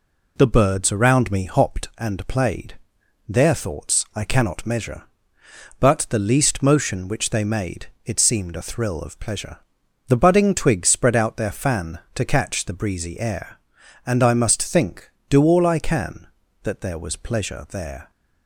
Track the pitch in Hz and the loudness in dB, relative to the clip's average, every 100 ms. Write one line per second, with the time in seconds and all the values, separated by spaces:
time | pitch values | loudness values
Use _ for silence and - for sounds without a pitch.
0 | _ _ _ - 127 120 101 95 - 101 | _ _ _ 2 4 4 4 0 -2 2
1 | 123 131 107 101 92 - 123 - - - | 4 4 2 -2 0 0 0 -2 -8 -8
2 | 113 95 - 131 127 85 - - _ _ | -8 -6 -4 -2 -2 -4 -12 -18 _ _
3 | _ _ - 107 156 135 98 76 - - | _ _ -4 2 2 2 -4 -10 -2 -2
4 | - 110 104 127 110 78 107 117 - - | -2 -8 0 0 0 -4 -6 -6 -6 -14
5 | - _ _ _ - - - - 131 156 | -18 _ _ _ -20 -20 -20 2 2 2
6 | - 113 101 139 147 - 131 147 - 95 | -2 -2 2 2 2 2 4 4 2 -6
7 | 92 110 - 117 104 110 87 - - _ | -8 -6 -2 -2 -2 -4 -6 -10 -16 _
8 | - 110 - 113 90 85 - - 110 78 | -8 0 0 0 -4 -10 -8 -6 -4 -4
9 | 78 - - 101 - - _ _ _ _ | -10 -10 -8 -8 -8 -16 _ _ _ _
10 | - 123 180 196 202 185 143 98 - - | 0 4 6 6 4 2 2 2 0 2
11 | 127 117 110 - 107 - 143 113 82 85 | 2 2 0 -2 -6 -2 -2 -2 -4 -12
12 | _ - 123 139 92 - - 87 107 92 | _ -6 0 0 0 -6 -6 -6 -4 -4
13 | 85 - 113 92 - - _ _ - - | -8 -6 -6 -6 -10 -20 _ _ -20 -14
14 | - 123 120 120 113 - - 175 98 - | -2 2 4 4 0 0 2 0 0 -8
15 | - _ _ 139 151 175 175 165 - 156 | -20 _ _ 4 6 4 4 0 0 -2
16 | 85 - - _ _ _ - 98 95 82 | -4 -12 -20 _ _ _ -8 -6 -8 -8
17 | 85 - - 117 95 60 - 98 80 69 | -10 -10 -6 -4 -4 -10 -12 -10 -10 -12
18 | - _ _ _ | -18 _ _ _